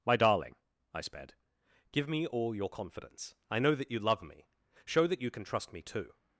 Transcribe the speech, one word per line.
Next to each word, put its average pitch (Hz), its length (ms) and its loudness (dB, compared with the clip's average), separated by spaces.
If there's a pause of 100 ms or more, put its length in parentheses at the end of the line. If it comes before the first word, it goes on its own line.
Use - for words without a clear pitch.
"My 120 100 6
darling," 101 400 4 (380)
I 80 80 -6
sped, 69 340 -14 (560)
"give 143 180 -2
me 156 160 -2
all 117 300 -2
your 98 140 -2
confidence. - 680 -12 (140)
I 110 100 0
know 147 160 2
that 135 160 -8
you 113 80 -4
love 107 220 2
me. 73 240 -18 (380)
Show 165 240 2
that 175 140 -2
you 120 80 -4
can 107 140 -10
trust - 280 -6
me 87 100 -12
too." 85 320 -8 (260)